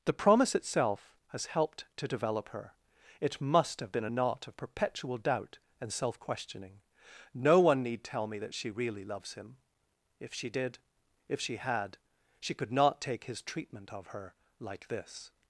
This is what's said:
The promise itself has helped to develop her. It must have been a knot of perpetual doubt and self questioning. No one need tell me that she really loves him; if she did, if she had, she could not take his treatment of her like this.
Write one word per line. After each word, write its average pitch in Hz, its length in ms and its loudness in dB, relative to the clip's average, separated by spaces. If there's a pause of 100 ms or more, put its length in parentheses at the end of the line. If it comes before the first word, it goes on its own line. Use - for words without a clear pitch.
The 156 80 2
promise 226 420 6
itself 120 560 0 (160)
has - 180 -8
helped - 400 -2 (120)
to 147 100 -8
develop 110 420 -2
her. - 240 -12 (460)
It - 200 -4
must 147 420 2
have 101 100 -10
been 117 120 0
a 107 60 -2
knot 120 380 0
of 110 120 -16
perpetual - 580 -4
doubt 117 420 -2 (220)
and 110 120 -8
self - 280 -4
questioning. 104 600 -10 (540)
No 143 260 8
one 147 220 8
need 117 220 -4
tell 113 220 -2
me 107 140 -6
that 107 140 -6
she - 160 -4
really 107 360 -4
loves 101 280 -8
him; 107 220 -14 (640)
if 117 140 -12
she 123 160 -6
did, 127 280 -4 (520)
if 139 100 0
she 120 160 -4
had, 104 400 -2 (440)
she - 140 -6
could 107 180 -4
not 139 280 6
take 120 240 -6
his 117 180 -8
treatment 113 480 -10
of 101 180 -12
her 98 260 -12 (260)
like 98 280 -10
this. - 420 -8 (200)